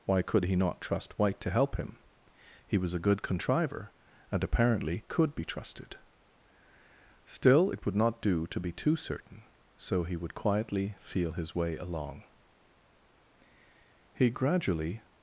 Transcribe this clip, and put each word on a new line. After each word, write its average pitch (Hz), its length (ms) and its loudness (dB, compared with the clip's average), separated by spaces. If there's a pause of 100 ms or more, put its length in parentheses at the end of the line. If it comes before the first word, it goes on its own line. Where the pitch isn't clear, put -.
Why 95 160 2
could 92 240 2
he 92 100 2
not 92 260 0
trust - 380 -6
White 101 220 2
to 98 100 -4
help 123 260 0
him? - 260 -10 (640)
He - 120 0
was 90 160 0
a 87 120 -2
good 101 160 4
contriver, 131 680 -2 (420)
and 92 120 0
apparently 101 640 2
could 156 280 0
be - 100 -4
trusted. - 520 -10 (1300)
Still 151 460 6
it - 160 -8
would 95 100 0
not 113 260 0
do 85 260 2
to - 140 -6
be 87 100 -4
too 151 240 0
certain, - 480 -8 (320)
so 90 280 -2
he 87 140 -4
would 82 180 -6
quietly 104 640 0
feel 85 340 -2
his 82 220 -6
way 85 220 0
along. 80 460 -8 (1900)
He 123 180 2
gradually 107 720 -2 (200)